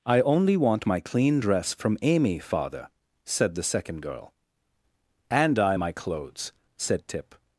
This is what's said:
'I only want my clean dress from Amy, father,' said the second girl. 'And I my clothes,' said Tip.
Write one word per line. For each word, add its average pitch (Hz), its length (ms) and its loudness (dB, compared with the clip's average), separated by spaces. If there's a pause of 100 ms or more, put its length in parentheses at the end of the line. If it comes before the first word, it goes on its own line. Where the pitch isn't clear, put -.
'I 123 160 4
only 185 360 4
want 113 300 2
my 90 140 2
clean 139 400 2
dress 101 360 0
from 107 280 -2
Amy, 139 360 2
father,' 69 500 -6 (360)
said 90 320 0
the 87 80 -6
second 90 380 -6
girl. - 320 -12 (960)
'And 143 280 2
I 98 180 4
my 85 180 -2
clothes,' 76 580 -8 (260)
said - 300 -4
Tip. - 280 -10 (240)